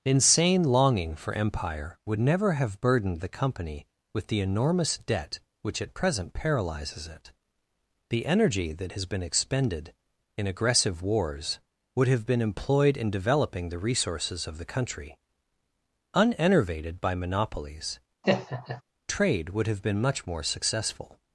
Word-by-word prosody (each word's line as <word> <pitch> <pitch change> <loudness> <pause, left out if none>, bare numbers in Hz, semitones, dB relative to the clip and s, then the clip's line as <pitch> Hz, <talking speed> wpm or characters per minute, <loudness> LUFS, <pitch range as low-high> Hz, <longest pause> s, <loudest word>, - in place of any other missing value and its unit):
Insane 160 +7 +7
longing 125 - +4
for 80 0 -7
empire 90 -6 -4
would 110 0 -2
never 175 - +3
have 130 -10 -2
burdened 105 -9 +2
the 95 - -6
Company 90 - -5 0.3
with - - -5
the 110 - -1
enormous 130 - +1
debt - - -4 0.2
which - - -4
at - - -7
present 185 0 -2
paralyzes 85 - -3
it. 80 -1 -18 0.8
The 115 +2 -1
energy 160 - +2
that 90 +3 -9
has 95 0 -6
been 95 0 -5
expended 90 - 0 0.4
in 105 -2 -3
aggressive 105 -2 +3
wars 85 -7 -2 0.3
would 130 0 +3
have 125 -5 +2
been 125 -2 +2
employed 140 +6 +3
in 110 -5 -2
developing 100 -3 0
the 85 0 -7
resources 90 -5 -1
of 80 -2 -11
the 85 - -10
country. 125 +5 -6 1.0
Unenervated 155 - +3
by 95 -2 -1
monopolies, 85 -5 -4 1.1
trade 80 +2 +1
would 110 +4 -2
have 110 -3 -2
been 105 -1 -1
much 135 0 0
more 85 -4 -6
successful. - - -2
105 Hz, 140 wpm, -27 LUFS, 85-130 Hz, 1.1 s, Insane